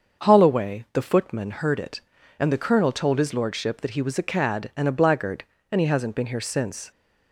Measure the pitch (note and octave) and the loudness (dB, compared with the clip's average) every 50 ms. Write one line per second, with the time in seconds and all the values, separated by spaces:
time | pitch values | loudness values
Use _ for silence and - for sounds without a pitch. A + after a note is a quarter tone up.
0 | _ _ _ _ - G#3 G#3+ G#3 F#3 D#3 B2 B2 G2+ G2+ G2+ A#2 A#2+ _ _ C#3 | _ _ _ _ 4 6 8 8 8 6 4 2 -2 -4 -8 -10 -12 _ _ -6
1 | - - - - - - - A2 G2+ G2+ G#2 - - D3+ C#3+ C3 F#2+ - - - | -2 2 2 2 2 0 -8 -8 -6 -8 -8 -4 -2 -2 -2 -2 -6 -10 -14 -18
2 | _ _ _ _ _ _ _ - C#3+ D#3 C3+ C3+ - - A#3 A3+ F3+ C3+ B2 - | _ _ _ _ _ _ _ -2 0 0 0 -2 0 2 2 4 4 2 0 0
3 | - C#3+ C3+ C3 D3+ C#3+ - B2 A#2 A2 G#2+ - - A2+ A#2 - - B2 A2 C#3+ | 0 0 2 0 0 -2 -2 -2 -2 -2 -4 -4 -4 -4 -4 -4 -8 -6 -4 -4
4 | C3 C3+ C3 - E3+ - - F#3 D3 A#2 G#2+ G#2+ G#2+ - _ - C#3+ C#3+ C3 C3+ | -4 -2 -4 -4 -6 -4 -2 0 0 0 -2 -4 -8 -10 _ -2 -2 -2 2 2
5 | D#3+ D#3+ D#3 C3 - F#2+ F#2+ - - _ _ _ _ _ G#3+ F#3+ E3 D3+ D3+ C3+ | 4 4 4 2 -2 -6 -6 -8 -12 _ _ _ _ _ -2 0 0 2 0 0
6 | B2 A2+ A2 - B2 A#2 B2+ A#2 - - - C#3+ B2 G2 - - - - _ _ | -2 -4 -4 -4 -4 -4 -6 -8 -6 -4 -4 -4 -4 -4 -8 -12 -16 -18 _ _
7 | _ _ _ _ _ _ | _ _ _ _ _ _